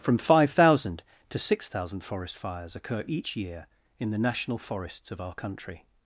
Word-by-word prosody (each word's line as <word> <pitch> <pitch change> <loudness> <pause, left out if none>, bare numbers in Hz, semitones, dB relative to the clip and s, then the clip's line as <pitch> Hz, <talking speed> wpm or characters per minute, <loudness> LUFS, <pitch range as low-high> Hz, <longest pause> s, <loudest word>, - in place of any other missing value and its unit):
From 125 -3 +3
five 155 +2 +7
thousand 140 - +6 0.3
to - - -4
six - - +1
thousand 90 +1 -7
forest 90 -3 -7
fires 85 -1 -9
occur 110 -3 -6
each 160 +1 -4
year 85 -7 -8 0.3
in - - -3
the 105 - -3
National 120 +1 0
Forests 95 -6 -9
of - - -9
our 90 -1 -9
country. 100 -2 -10
105 Hz, 180 wpm, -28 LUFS, 90-125 Hz, 0.3 s, five